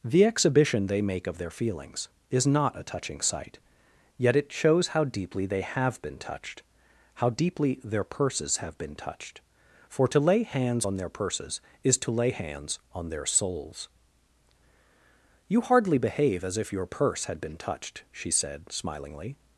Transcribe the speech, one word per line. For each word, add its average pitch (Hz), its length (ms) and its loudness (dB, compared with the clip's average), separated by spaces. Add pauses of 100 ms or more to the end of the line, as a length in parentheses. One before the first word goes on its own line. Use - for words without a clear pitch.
The 151 220 6
exhibition 143 600 4
they 101 160 2
make 95 240 -2
of 87 100 -6
their 87 140 -6
feelings 82 580 -6 (220)
is 127 160 2
not 143 300 2
a 85 60 -12
touching - 380 -8
sight, - 380 -4 (580)
yet 123 180 4
it 143 160 2
shows 165 380 4
how 156 140 0
deeply 98 420 -2
they 95 160 0
have 131 400 -2
been 69 160 -8
touched, - 460 -12 (520)
how 120 140 2
deeply 139 540 0
their 104 200 -2
purses 107 540 -2
have 80 220 -8
been 73 160 -8
touched, - 460 -12 (480)
for 131 180 2
to 151 120 4
lay 175 220 4
hands 123 460 0
on 98 100 0
their 92 140 -4
purses - 520 -6 (220)
is 131 140 4
to - 160 -4
lay 120 180 2
hands 73 480 -8 (140)
on 85 160 -6
their 76 160 -6
souls." 82 640 -4 (1600)
"'You 226 100 4
hardly 208 380 4
behave 107 460 2
as 92 120 -4
if 110 140 -4
your 92 160 -2
purse - 380 0
had 80 160 -6
been 78 160 -8
touched," - 560 -8
she - 180 -8
said, 73 400 -4
smilingly. 76 640 -8 (240)